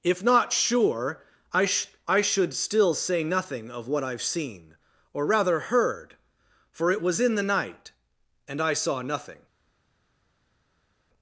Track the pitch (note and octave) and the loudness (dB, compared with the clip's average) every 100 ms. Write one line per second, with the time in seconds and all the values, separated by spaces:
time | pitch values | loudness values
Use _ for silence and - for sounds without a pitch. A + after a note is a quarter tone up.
0 | F3 F3+ G#3 B3 - - - A#3+ G3+ A2+ | 0 2 4 4 4 -2 0 2 2 2
1 | C3 D#3 - _ _ F3 F#3+ - - _ | -4 -6 -18 _ _ 0 2 0 -6 _
2 | - G3 G3+ G3 E3+ C3+ - G#3+ F#3+ D3+ | 0 0 2 0 0 -2 0 4 4 2
3 | - F3 D#3 F#3 F3+ C3 A2+ A#2+ A#2 D3 | 0 -2 0 -2 -2 -10 -8 -10 -4 -2
4 | C3 B2 - F3 C#3+ F#2+ D#2+ E2 _ _ | -2 -4 -4 -4 -6 -10 -20 -20 _ _
5 | _ D3 D3+ G#3+ F#3 E3 - A#3+ F#3 F#2 | _ -4 0 2 2 0 2 2 2 -2
6 | D#2 - _ _ _ _ _ - E3+ G3 | -12 -20 _ _ _ _ _ -2 0 2
7 | E3+ E3+ B3 G#3+ G3 G3 A2 E2+ - _ | 0 2 2 2 0 -2 -2 -12 -20 _
8 | _ _ _ _ - C#3+ D#3+ D3 E3 C3+ | _ _ _ _ -10 -4 -2 0 -2 -4
9 | B2+ D3 - D#2+ _ _ _ _ _ _ | -4 -6 -8 -20 _ _ _ _ _ _
10 | _ _ _ _ _ _ _ _ _ _ | _ _ _ _ _ _ _ _ _ _
11 | _ _ | _ _